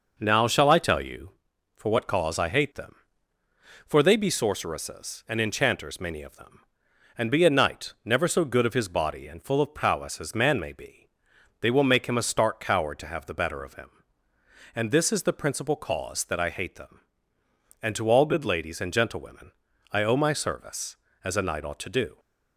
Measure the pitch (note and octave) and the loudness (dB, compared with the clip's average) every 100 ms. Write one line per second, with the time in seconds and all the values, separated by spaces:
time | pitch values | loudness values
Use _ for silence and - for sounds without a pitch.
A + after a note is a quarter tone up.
0 | _ _ G#2+ A2 A#2 - C#3+ E3 - D#2 | _ _ 2 4 4 6 6 6 4 0
1 | C2+ B1+ C#2 _ _ _ _ _ A2 G#2+ | -2 -12 -16 _ _ _ _ _ 0 0
2 | - G2 D#2+ F2 E2+ B2 D3 - - _ | 0 -2 0 -2 0 0 -2 -6 -16 _
3 | _ _ _ _ _ _ - - _ D3+ | _ _ _ _ _ _ -20 -20 _ 4
4 | D3 A3 G3+ - A2 F#2 F2 D2+ - - | 6 4 2 0 0 0 -6 -8 -10 -12
5 | - - - A2+ A2 - C3 F#2+ D2 - | -14 -14 -6 -2 -2 2 0 0 -6 -8
6 | F2+ D#2 C#2+ - - - _ _ _ _ | -8 -8 -12 -18 -20 -20 _ _ _ _
7 | _ - A2+ D3 E3+ C#3 G#2+ - - _ | _ -6 -2 4 4 6 2 0 -16 _
8 | G#2+ B2 E3 - D3+ B2 A#2 B2+ G2+ F2 | 0 0 2 0 2 2 2 0 0 0
9 | D2+ C#2 C#2+ E2 - C#3 C#3+ - G#2+ D#2 | -2 -4 -14 -16 -2 0 0 0 0 0
10 | C#2+ - E2 G#2+ C3 B2+ D2+ C#2+ - _ | -4 -10 -8 0 2 0 -4 -12 -20 _
11 | _ _ _ _ _ _ A2+ C3 C3+ B2 | _ _ _ _ _ _ 2 4 4 2
12 | - A#2+ A2 - A2 - - G2 D2+ D2 | 2 -2 -2 0 0 -2 0 0 0 -8
13 | D#2 D#2+ - D#2 E2 D2 C2+ - C2+ _ | -10 -10 -8 -4 -4 -4 -12 -16 -20 _
14 | _ _ _ _ _ - - A#2 A2+ D3 | _ _ _ _ _ -20 -12 -6 0 2
15 | E3+ G3+ F3+ - D3+ - D3 D3 - E2+ | 2 0 -2 -2 -4 -4 -4 -4 -2 -6
16 | B1+ - - F2 F2 F#2 F2 - - - | -4 -8 -6 -2 -2 -4 -8 -10 -20 -20
17 | _ _ _ _ _ _ _ _ A2+ G#2+ | _ _ _ _ _ _ _ _ -6 -2
18 | A2 B2 D3+ E3 A#2+ E2+ D#2 - F#2 A2+ | 4 6 6 0 0 -2 -2 -8 -2 0
19 | A2+ E2 - - - _ _ _ _ G#2 | 0 -4 -12 -20 -20 _ _ _ _ -2
20 | G#2+ B2+ D3 D3 - C#2+ - - - - | 2 2 2 0 -4 -6 -10 -12 -12 -14
21 | _ _ F#2 F#2+ F#2 D#2 D2 D2 - C3 | _ _ -4 -2 -2 -4 -8 -10 -4 -2
22 | G2+ - _ _ _ | -2 -8 _ _ _